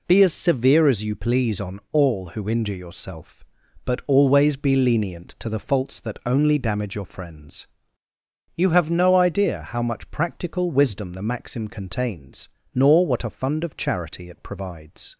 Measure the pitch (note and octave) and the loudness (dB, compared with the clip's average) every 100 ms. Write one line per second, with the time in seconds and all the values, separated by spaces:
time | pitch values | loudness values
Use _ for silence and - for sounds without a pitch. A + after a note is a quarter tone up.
0 | - G3 F#3+ - - C3 B2+ D3+ D#3 A2 | 4 4 6 4 2 4 4 6 4 2
1 | G#2+ G2+ A#2 B2+ A#2+ G2+ F#2 G2 _ D3+ | -2 -2 0 0 0 -2 -4 -8 _ 2
2 | C#3 G2+ F2+ G#2+ G2+ A#2 G#2 F#2 F2 - | 2 2 -4 -6 -2 -2 -2 -6 -6 -4
3 | - E2 - - - _ _ - - B2 | -4 -6 -14 -20 -20 _ _ -10 -4 -4
4 | - C#3 C#3 C#3+ D3 C#3 C#3+ C3+ B2+ A2+ | 2 4 6 4 2 0 0 2 2 2
5 | G2+ E2+ - - A#2 G#2+ - C3+ C3+ - | 0 -6 -14 -10 -6 -6 -2 -2 0 -4
6 | A2+ - B2 C3 D3+ D3+ A#2+ G#2 G#2 G#2 | -4 -6 -2 0 2 0 0 -2 -4 -6
7 | F#2+ - F2 D#2 D2+ - - _ _ _ | -8 -10 -12 -12 -8 -8 -8 _ _ _
8 | _ _ _ _ _ - F3+ E3+ D#3 E3+ | _ _ _ _ _ -2 2 2 2 2
9 | F#3 F#3 F3+ E3 G3 F2 D#2+ A#2+ A#2+ A#2 | 4 4 2 2 -2 -2 -6 -4 -4 -4
10 | - - E3+ - E3+ F#3 F3+ C3+ C#3+ - | -8 -4 -6 -4 -6 -4 0 2 2 0
11 | F#2 F2+ G#2 B2 - A#2+ G#2+ - F#2 A#2+ | -6 -4 -4 -4 -4 -4 -4 -6 -6 -4
12 | B2 E2+ C#2 - - _ _ B2 C#3 D#3+ | -4 -6 -8 -8 -8 _ _ 2 4 4
13 | F3 B2 A2+ - C3+ D#3 D#3+ - - G2 | 4 -2 -4 -4 -4 -4 -6 -6 -4 -4
14 | D#2+ - F2 - - F2+ F#2+ E2 D#2 - | -4 -8 -10 -14 -12 -8 -8 -8 -12 -8
15 | - | -8